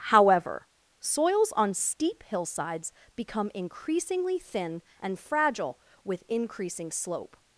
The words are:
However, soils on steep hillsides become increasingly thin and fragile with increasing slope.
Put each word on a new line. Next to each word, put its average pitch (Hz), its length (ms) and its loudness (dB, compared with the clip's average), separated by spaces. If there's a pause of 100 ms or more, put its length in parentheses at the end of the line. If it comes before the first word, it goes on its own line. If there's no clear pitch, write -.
However, 190 600 6 (320)
soils 392 560 2
on 208 200 2
steep - 480 -2
hillsides 165 680 -6 (240)
become 214 380 -4
increasingly 359 840 -2
thin 170 420 -6 (200)
and 190 180 -6
fragile 269 600 -2 (260)
with 190 240 -6
increasing 196 640 -6
slope. - 460 -8 (200)